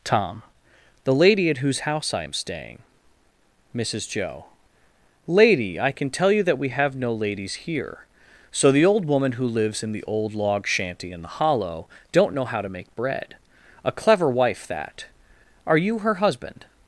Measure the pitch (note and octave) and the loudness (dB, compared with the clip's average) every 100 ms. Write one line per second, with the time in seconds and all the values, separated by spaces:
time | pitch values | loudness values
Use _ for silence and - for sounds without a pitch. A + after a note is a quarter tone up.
0 | - A2+ F2+ G#2+ - _ _ _ _ _ | 2 0 0 -10 -18 _ _ _ _ _
1 | - C3+ F3+ G#3 E3 C#3 C#3 C3 - D3+ | 0 6 6 6 0 0 -2 -2 -4 -4
2 | - F#2 D2 - - E2+ A1+ - _ _ | -4 -6 -6 -8 -8 -10 -10 -18 _ _
3 | _ _ _ _ _ _ _ A#2+ A2 A2+ | _ _ _ _ _ _ _ -6 -6 -6
4 | - A2 F2 C2+ - _ _ _ _ _ | -6 -6 -6 -8 -18 _ _ _ _ _
5 | _ _ - F3+ A#3 E3 G2+ E2 C3 - | _ _ 0 4 6 6 0 -2 -2 -2
6 | C#3 - F#3+ G#3+ F3+ C3+ C#3 B2 C#3+ C3 | -6 0 2 4 2 0 -2 0 -2 0
7 | B2 A2 G#2+ G2+ G2 - - D#3 D2 - | -4 -2 -2 -4 -8 -8 -6 -6 -6 -12
8 | - _ - - _ - C#3 C#3 F3 G#3+ | -20 _ -20 -20 _ 4 6 8 6 4
9 | D#3 C#3 C3+ A#2+ B2+ A2+ G#2+ G#2+ G#2+ G#2+ | 2 2 0 -2 -2 0 0 -2 -6 -6
10 | - G#2+ G#2+ G#2 G#2 G2+ - - F#2 F2 | -4 -2 -2 -2 0 0 -2 -4 -4 -8
11 | F2+ F2 E2 - D#3 C3 F2+ E2 - - | -12 -10 -12 -2 0 2 -2 -8 -12 -20
12 | _ E3 G3+ C#3 A#2+ A2+ G2 F#2 - - | _ 2 4 0 -4 -4 -6 -10 -12 -6
13 | B2+ - - - _ _ - - - - | -4 -4 -8 -18 _ _ -20 -6 -6 0
14 | - G#3+ D#3 A#2+ B2 F#2 - E2 - - | 4 4 4 4 2 0 -8 -8 -8 -12
15 | - _ _ _ _ _ - D#3+ F#3+ A3+ | -20 _ _ _ _ _ 0 2 2 -2
16 | G#3+ F#3 G3+ C3+ - - - _ | -2 0 0 -2 -12 -16 -20 _